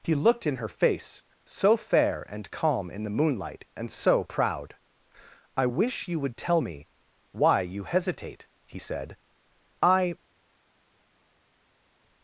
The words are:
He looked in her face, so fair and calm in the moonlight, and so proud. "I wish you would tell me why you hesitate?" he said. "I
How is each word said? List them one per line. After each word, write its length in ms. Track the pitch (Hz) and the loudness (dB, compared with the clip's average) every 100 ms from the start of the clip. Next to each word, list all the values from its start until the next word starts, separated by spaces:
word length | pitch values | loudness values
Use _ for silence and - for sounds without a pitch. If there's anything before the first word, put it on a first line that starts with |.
He 120 | - | 0
looked 320 | 143 180 240 160 | 2 4 2 -2
in 80 | |
her 120 | 127 110 | -2 -6
face, 540 | - 165 95 - - _ _ | 2 2 2 -6 -16 _ _
so 320 | - - 196 226 | -16 2 4 4
fair 460 | - 165 110 80 | 2 2 2 0
and 260 | - 107 104 | -8 -10 -10
calm 400 | - 160 117 90 | -2 0 0 -2
in 140 | 104 | -6
the 100 | 107 | -4
moonlight, 520 | 107 160 113 80 73 - | 0 0 0 -6 -10 -14
and 160 | - 113 | -10 -8
so 320 | - 190 127 | 0 2 4
proud. 500 | 90 - 117 78 73 - _ _ _ - - - _ | 2 -2 0 -2 -8 -16 _ _ _ -20 -20 -20 _
"I 120 | - | 0
wish 420 | 127 123 247 - - | 0 2 0 -2 -4
you 140 | 165 | -2
would 160 | 135 - | -2 -4
tell 240 | - 170 | 0 0
me 280 | 110 73 76 _ _ _ _ | 0 -8 -16 _ _ _ _
why 300 | 107 156 117 | 2 4 4
you 240 | 90 98 | 0 -6
hesitate?" 640 | 95 185 170 - 82 - - _ _ | 0 0 0 -6 -10 -12 -20 _ _
he 120 | 95 | -12
said. 380 | - 73 69 - _ _ _ _ _ _ | -8 -6 -8 -12 _ _ _ _ _ _
"I 360 | 175 185 180 170 _ _ _ _ _ _ _ _ _ _ _ _ _ _ _ _ _ _ _ _ | 4 4 2 -4 _ _ _ _ _ _ _ _ _ _ _ _ _ _ _ _ _ _ _ _